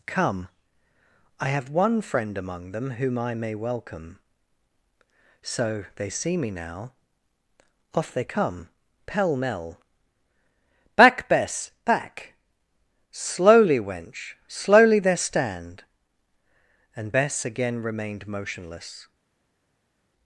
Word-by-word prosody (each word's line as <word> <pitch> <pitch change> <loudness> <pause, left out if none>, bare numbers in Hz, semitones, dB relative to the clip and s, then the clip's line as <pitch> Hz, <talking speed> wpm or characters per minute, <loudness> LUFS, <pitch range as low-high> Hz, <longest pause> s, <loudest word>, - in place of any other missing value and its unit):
"Come, 90 0 -2 0.9
I - - -3
have 140 -1 -3
one 205 +8 +1
friend 115 - -4
among 90 -2 -10
them 130 +7 -7
whom 125 0 -3
I 120 0 -4
may 115 -1 -6
welcome. 105 -6 -9 1.2
So, 110 -4 -4
they 100 - -7
see 165 - -3
me 155 -9 -3
now. 90 +6 -12 1.0
Off - - -3
they - - -3
come, 85 -1 -5 0.4
pell 190 -7 -1
mell. 105 -11 -6 1.2
Back, - - +9
Bess, - - 0
back! - - -2 0.8
slowly, 205 - +6
wench, 95 -6 -11
slowly 215 +2 +7
there 185 -3 +2
stand!" 95 - -4 1.1
And 110 -1 -10
Bess 135 +1 0
again 120 -1 -4
remained 105 -3 -7
motionless. 95 -5 -11
115 Hz, 100 wpm, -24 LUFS, 95-140 Hz, 1.2 s, Back